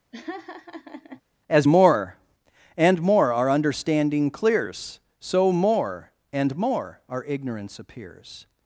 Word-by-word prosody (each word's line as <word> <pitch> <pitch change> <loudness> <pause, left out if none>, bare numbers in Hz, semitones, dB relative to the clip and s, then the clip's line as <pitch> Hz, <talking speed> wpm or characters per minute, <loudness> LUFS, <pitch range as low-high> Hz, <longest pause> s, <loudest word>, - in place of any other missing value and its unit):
As 150 -2 +4
more, 145 - +4 0.6
and 170 +1 +3
MORE, 195 - +3
our 125 +3 0
understanding 150 0 0
clears, 225 +8 -3 0.2
So 185 0 +1
more 175 - -2 0.2
and 140 -1 -2
more 240 +6 -5
our 125 -1 -8
ignorance 115 -8 -9
appears. - - -18
150 Hz, 95 wpm, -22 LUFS, 130-185 Hz, 0.6 s, As